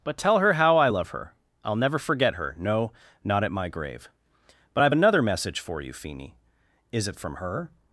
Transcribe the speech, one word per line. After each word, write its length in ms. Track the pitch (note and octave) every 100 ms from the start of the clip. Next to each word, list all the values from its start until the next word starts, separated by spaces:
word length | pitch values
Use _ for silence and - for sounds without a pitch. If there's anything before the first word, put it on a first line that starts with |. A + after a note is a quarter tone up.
But 140 | - D3
tell 220 | F#3+ G#3+
her 140 | G3+
how 240 | D#3+ D#3+ E3
I 120 | C#3
love 220 | G2+ E2
her. 240 | A1+ - _ _ _
I'll 120 | G#2+
never 240 | G#2+ C3+ E3
forget 360 | - C#3+ B2+
her; 200 | - D2 D2+
no, 360 | F#2+ A2 A2+ _ _ _
not 200 | G#2+ G2+
at 80 | G#2
my 180 | G2 F2+
grave!" 400 | E2 D2 A#1 - _ _ _ _ _ _
"But 100 | A#2
I've 140 | C#3+
another 300 | D3 G3+ G3+
message 380 | A2+ F#2 F#2+ D2
for 200 | - D#2+
you, 120 | C2+
Feemy." 440 | B1+ D#2 C#2 C#2 _ _ _ _ _ _
"Is 160 | A#2+ G2
it 80 | -
from 200 | F2 C#2
her?" 340 | F2+ A2+ E3+ _ _